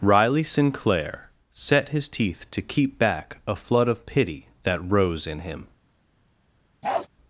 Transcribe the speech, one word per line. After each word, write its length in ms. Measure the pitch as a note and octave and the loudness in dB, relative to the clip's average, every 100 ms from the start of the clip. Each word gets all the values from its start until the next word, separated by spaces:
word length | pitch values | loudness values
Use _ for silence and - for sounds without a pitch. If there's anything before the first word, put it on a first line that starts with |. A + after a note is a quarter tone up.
Riley 380 | G2 G2+ A2+ D3 | 6 6 6 0
Sinclair 880 | D#3 - C#3+ C#3 A2+ F2+ D2 - - _ _ | 0 2 0 2 0 0 -2 -12 -18 _ _
set 360 | - - C#3+ C3 | -8 0 0 0
his 200 | D3+ - | -6 -6
teeth 420 | - G#2 - - | -2 -2 -4 -8
to 100 | - | -8
keep 360 | - - C3+ - | -4 -2 -2 2
back 440 | A2 D#2+ - - - | 0 0 -10 -12 -8
a 80 | |
flood 360 | G2+ - A#2+ A#2+ | -8 0 2 2
of 180 | A2+ - | -2 -2
pity 420 | D3 G#2+ C#2+ - _ | -2 0 -4 -16 _
that 180 | F#2+ F2 F2+ | -4 -2 0
rose 340 | G2+ F#2 D#2+ D#2+ | 2 2 0 -6
in 140 | D#2 | -8
him. 280 | F2 D2+ - _ _ _ _ _ _ _ _ _ _ _ - - - _ | -10 -12 -16 _ _ _ _ _ _ _ _ _ _ _ -6 -6 -6 _